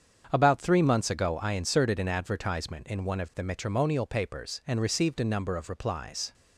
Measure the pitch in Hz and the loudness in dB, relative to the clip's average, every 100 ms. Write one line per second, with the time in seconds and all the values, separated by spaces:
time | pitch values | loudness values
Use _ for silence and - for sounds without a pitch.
0 | _ _ - 139 143 135 - 180 147 117 | _ _ -2 4 4 4 4 4 6 4
1 | - 95 90 80 104 98 85 156 127 98 | 2 0 0 0 -2 -2 2 2 4 2
2 | 92 90 90 101 104 85 - 80 - 101 | 0 -2 -2 -4 -2 -2 -4 -10 -6 -4
3 | 92 95 85 - 92 92 107 104 151 147 | -2 -4 -4 -6 -6 -4 -2 0 0 0
4 | 110 117 92 - - - - 117 110 - | -2 -2 -4 -6 -10 -12 -4 -2 0 2
5 | 165 147 113 107 98 87 80 95 113 82 | 0 0 -2 0 -2 -4 -6 -4 -4 -4
6 | 58 - - _ _ | -8 -10 -10 _ _